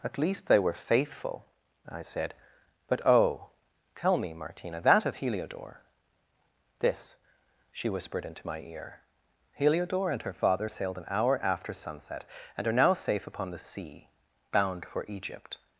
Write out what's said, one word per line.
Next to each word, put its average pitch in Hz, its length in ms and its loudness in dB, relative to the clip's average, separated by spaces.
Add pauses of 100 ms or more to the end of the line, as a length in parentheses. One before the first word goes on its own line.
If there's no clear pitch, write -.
"At - 140 -4
least 185 300 0
they 113 100 10
were 92 160 4
faithful," - 720 0 (420)
I 82 140 -10
said. 82 340 -4 (540)
"But, - 180 0
oh! 104 440 6 (440)
tell 180 220 2
me, 90 180 -4
Martina, 82 460 -10
that 156 240 6
of - 140 -2
Heliodore?" - 680 -6 (960)
"This," - 380 0 (540)
she - 180 -2
whispered 92 340 -4
into 82 220 -10
my 80 140 -4
ear. 80 400 -12 (540)
"Heliodore 170 580 2
and 117 100 -4
her 95 120 -6
father 104 360 2
sailed 92 300 -4
an 85 100 -10
hour 117 340 2
after 95 300 -2
sunset - 540 -8 (320)
and 107 100 -2
are 113 60 2
now 139 180 6
safe 107 340 0
upon 92 260 -6
the 87 60 -8
sea, 82 520 -10 (420)
bound 95 320 2
for - 240 -4
Egypt." - 500 -10 (220)